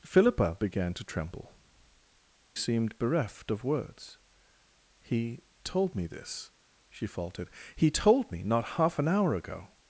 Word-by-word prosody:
Philippa 185 - +5
began 95 -4 -1
to - - -7
tremble. 80 +3 -8 1.0
Seemed 115 -2 0
bereft 120 -4 -1
of 110 +1 -2
words. 140 -1 -4 0.8
"He 115 0 -3 0.2
told 185 0 0
me 90 -5 -3
this," - - -9 0.4
she - - -7
faltered. 85 0 -7 0.3
"He 155 - +5
told 220 - +5
me 85 - -7
not 115 - 0
half 165 -1 +3
an 145 - +3
hour 190 -1 +4
ago." 85 - -9
115 Hz, 135 wpm, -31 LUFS, -, 1.0 s, Philippa